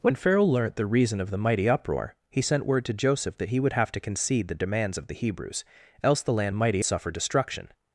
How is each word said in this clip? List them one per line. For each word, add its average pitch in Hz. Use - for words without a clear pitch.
When 139
Pharaoh 196
learnt 123
the 107
reason 110
of 92
the 98
mighty 107
uproar, 71
he 135
sent 143
word 131
to 117
Joseph 131
that 92
he 123
would 135
have 113
to -
concede 107
the 87
demands 98
of 73
the -
Hebrews, -
else 143
the 135
land 101
mighty 107
suffer 87
destruction. -